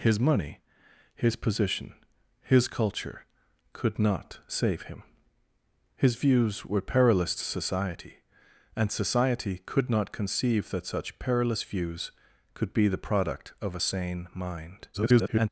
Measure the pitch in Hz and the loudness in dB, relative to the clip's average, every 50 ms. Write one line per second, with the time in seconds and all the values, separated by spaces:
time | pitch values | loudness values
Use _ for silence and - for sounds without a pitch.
0 | - 117 110 101 123 156 151 107 76 76 90 - _ _ _ _ _ - - _ | 4 2 2 4 4 4 2 2 0 -4 -8 -14 _ _ _ _ _ -20 -20 _
1 | _ _ _ - 120 117 - - - 117 104 - 104 95 - - - - - _ | _ _ _ 0 0 0 0 2 -2 -2 0 2 0 0 0 -6 -8 -12 -16 _
2 | _ _ _ _ _ _ _ _ _ - 135 127 127 - - - 113 101 - - | _ _ _ _ _ _ _ _ _ 4 4 4 4 4 -2 -2 -2 -2 -2 -6
3 | - - - - - _ _ _ _ _ _ _ _ _ _ - - 113 - - | -10 -10 -12 -14 -20 _ _ _ _ _ _ _ _ _ _ -2 -2 -2 0 2
4 | 107 107 95 - - - - - _ - - - 123 107 87 82 - - 76 - | 2 2 2 0 -6 -12 -18 -20 _ -10 -4 -2 0 0 0 -2 -6 -12 -14 -14
5 | - _ _ _ _ _ _ _ _ _ _ _ _ _ _ _ _ _ _ _ | -16 _ _ _ _ _ _ _ _ _ _ _ _ _ _ _ _ _ _ _
6 | - 127 120 - - 139 131 123 117 107 101 - - - 98 101 - - - 131 | 2 2 2 2 2 4 4 4 4 2 0 -4 -6 -2 -2 -2 -2 0 2 4
7 | 127 120 107 92 87 82 - - - - - 92 82 - 95 92 98 92 85 - | 6 6 6 4 2 0 -4 -6 -8 -6 -6 -6 -4 -4 -2 -2 -2 -4 -6 -8
8 | - - - _ _ _ _ _ _ _ _ _ _ _ - - 113 101 - - | -12 -18 -18 _ _ _ _ _ _ _ _ _ _ _ -2 -2 -2 -2 0 -4
9 | 101 - - 120 127 131 123 - - 98 92 - _ - - 180 139 127 117 107 | -4 0 0 0 2 2 0 -2 -2 -6 -6 -6 _ -2 -2 -2 0 2 0 0
10 | 101 - - - 104 95 - - - 123 117 107 92 - - 90 - - - 87 | 0 -2 -4 -6 -6 -4 -2 -2 0 2 0 0 0 -2 -6 -6 -6 -4 -6 -6
11 | - - - _ - 131 123 120 120 120 113 - - - - 95 87 85 82 85 | -6 -6 -12 _ -4 -2 0 0 0 0 -2 -4 -6 -4 -4 -4 -2 -4 -4 -8
12 | - - _ _ _ _ _ _ _ _ _ - 113 98 _ 113 104 101 92 87 | -10 -12 _ _ _ _ _ _ _ _ _ -4 -4 -2 _ 2 2 2 2 -2
13 | - - 107 101 92 85 69 - - - - _ - 98 87 92 - - - 95 | -4 -2 0 0 0 0 -4 -8 -10 -20 -12 _ -8 -6 -4 -4 -4 -4 -2 -4
14 | 90 90 87 87 87 - - 92 90 90 87 82 80 85 95 - - - _ 101 | -4 -4 -4 -6 -8 -8 -8 -8 -6 -6 -6 -8 -10 -12 -16 -18 -20 -12 _ -2
15 | 107 - 123 117 - - - 113 117 104 | 4 6 6 6 6 4 2 2 2 4